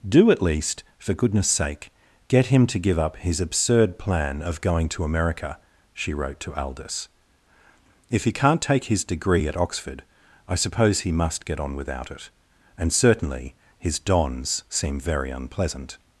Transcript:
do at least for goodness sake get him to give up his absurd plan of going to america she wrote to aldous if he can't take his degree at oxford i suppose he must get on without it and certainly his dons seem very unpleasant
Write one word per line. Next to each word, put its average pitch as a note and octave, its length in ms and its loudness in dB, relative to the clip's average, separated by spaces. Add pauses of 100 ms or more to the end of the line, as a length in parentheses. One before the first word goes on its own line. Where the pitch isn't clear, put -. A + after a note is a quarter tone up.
do F3 240 8
at D3+ 100 2
least D#2 420 -2 (140)
for - 160 -4
goodness G2+ 340 2
sake - 460 -4 (340)
get B2+ 200 4
him C3 200 6
to G#2+ 120 -2
give F2 180 2
up D#2 200 -2
his E2+ 220 -2
absurd G2 600 2
plan D2 420 -2
of E2 200 -6
going E2 280 2
to - 140 -4
america D#2+ 560 -2 (340)
she - 180 -6
wrote C#2+ 280 -6
to - 160 -10
aldous C2+ 520 -8 (1000)
if A2+ 140 0
he A#2 80 2
can't D3 320 2
take C#3 220 0
his G#2 180 0
degree E2+ 440 0
at C2+ 100 -6
oxford C#2 460 -6 (440)
i F#2 80 -4
suppose G2+ 460 2
he F#2 100 -2
must D#2+ 340 0
get D#2+ 140 -6
on C#2+ 160 -6
without C#2 340 -8
it - 220 -18 (480)
and E2 120 0
certainly C#2 640 2 (220)
his E2 220 -4
dons C#2 680 0
seem C#2+ 300 -4
very C#2 300 -4
unpleasant C2 720 -6 (200)